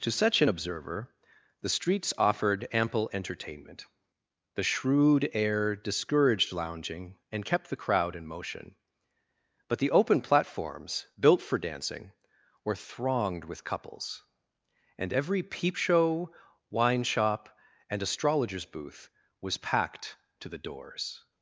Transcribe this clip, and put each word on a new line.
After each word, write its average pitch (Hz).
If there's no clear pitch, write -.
To -
such 220
an -
observer 87
the -
streets -
offered 104
ample 113
entertainment. 82
The 98
shrewd 143
air 107
discouraged 113
lounging 85
and 104
kept -
the 143
crowd 87
in 82
motion; -
but 117
the 143
open 170
platforms 78
built 156
for -
dancing 80
were 104
thronged 107
with 82
couples, -
and 90
every 165
peep 180
show, 165
wine 120
shop 107
and 101
astrologer's 113
booth -
was 95
packed -
to -
the 82
doors. -